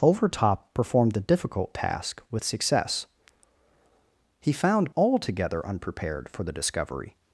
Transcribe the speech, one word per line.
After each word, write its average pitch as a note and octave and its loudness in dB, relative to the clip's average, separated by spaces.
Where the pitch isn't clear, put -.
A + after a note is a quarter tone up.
Overtop D3+ 2
performed A#2+ 4
the G#2 -2
difficult A#2 0
task - -4
with A2 -4
success. - 0
He - 0
found F#3 2
Altogether G#2+ 0
unprepared E2 -6
for - -8
the E2 -4
discovery. D2 -6